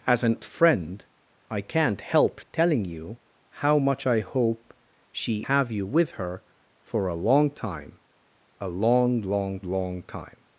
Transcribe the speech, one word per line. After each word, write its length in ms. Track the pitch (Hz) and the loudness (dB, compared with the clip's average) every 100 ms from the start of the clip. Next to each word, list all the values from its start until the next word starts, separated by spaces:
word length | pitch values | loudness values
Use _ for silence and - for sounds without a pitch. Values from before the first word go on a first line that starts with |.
| - | 2
"As 160 | 120 | 2
an 140 | 120 113 | 2 0
friend 600 | - - 165 113 80 98 - _ _ _ _ | -6 2 4 4 -2 -10 -14 _ _ _ _
I 120 | 107 | -8
can't 380 | - 160 147 98 | -2 0 0 -2
help 400 | - 160 117 - - | 0 2 2 0 -8
telling 320 | - 170 135 | 0 2 2
you 340 | 92 82 82 113 _ _ _ | -2 -6 -10 -12 _ _ _
how 280 | - 147 151 | -2 2 4
much 280 | 139 135 131 | 2 0 0
I 140 | 113 | 0
hope 540 | 95 131 117 113 _ - _ _ _ | 0 0 0 0 _ -20 _ _ _
she 340 | - - 107 | -8 -4 -4
have 300 | 113 139 123 | 0 0 0
you 160 | 107 98 | -2 0
with 260 | 143 165 | 0 0
her 300 | - 90 90 _ _ _ _ | -2 -6 -6 _ _ _ _
for 260 | - 110 95 | -6 -2 -2
a 60 | |
long 360 | 85 98 139 147 | 0 2 4 2
time 480 | 143 104 80 71 - _ _ _ _ _ _ | -2 -8 -8 -12 -20 _ _ _ _ _ _
a 80 | 98 | -8
long, 540 | 90 110 123 123 120 | 0 2 4 2 0
long 380 | 98 101 98 95 | 0 -2 -2 -6
long 400 | 92 95 92 90 | -4 -4 -4 -6
time." 420 | - 92 76 - _ | -10 -12 -14 -20 _